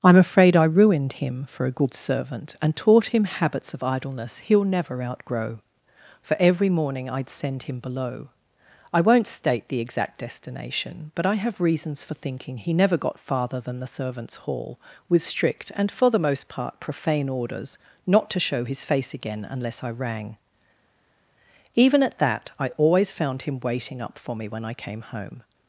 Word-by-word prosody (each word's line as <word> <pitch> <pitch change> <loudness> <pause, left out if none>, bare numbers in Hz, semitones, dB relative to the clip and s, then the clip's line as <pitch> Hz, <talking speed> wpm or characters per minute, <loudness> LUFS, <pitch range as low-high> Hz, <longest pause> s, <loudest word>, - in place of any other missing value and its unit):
I'm 180 -1 +11
afraid 180 0 +8
I 160 - +8
ruined 160 -4 +5
him 130 -1 -5
for 125 0 -4
a - - -1
good 135 -1 0
servant, - - -4
and 155 0 +1
taught 215 +8 +6
him 225 -3 +4
habits 165 -4 -3
of - - -10
idleness 130 -2 -4
he'll 210 -2 +4
never 175 -10 -2
outgrow; 115 -2 -5 0.6
for 155 - 0
every 180 +2 +5
morning 140 -7 -1
I'd 130 0 -5
send 135 -3 -6
him 125 -3 -7
below 130 0 -7 0.6
I 170 - +4
won't 225 +4 +6
state 120 -4 -2
the 130 - -2
exact 115 +1 -4
destination, 155 -1 -7
but 170 +2 0
I 200 - +2
have 215 -2 -3
reasons 160 -3 0
for 155 - -8
thinking 130 -2 -9
he 165 +9 -3
never 185 0 +4
got - - -4
farther 125 -1 -3
than 125 +1 -8
the 130 - -7
servants' 130 -2 -7
hall - - -7 0.3
with 170 -1 +4
strict - - -1
and 200 0 0
for 250 - +4
the 220 -3 +2
most 145 -4 -1
part 125 - -7
profane 150 -1 -2
orders 130 +1 -5 0.3
not 210 +4 +4
to 185 - 0
show 120 -8 0
his 135 +2 -6
face 135 -3 -1
again 105 -2 -7
unless 125 -3 -7
I 120 - -4
rang. 115 -3 -6 1.4
Even 265 +4 +7
at 265 - +1
that, 125 -8 0
I 135 -2 -1
always 180 +8 +4
found 130 -5 -3
him 135 -4 -5
waiting 125 +1 -4
up - - -9
for 120 - -8
me 110 -2 -8
when 110 +1 -8
I 110 - -6
came 110 -3 -10
home. 100 -3 -11
135 Hz, 180 wpm, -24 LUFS, 125-175 Hz, 1.4 s, I'm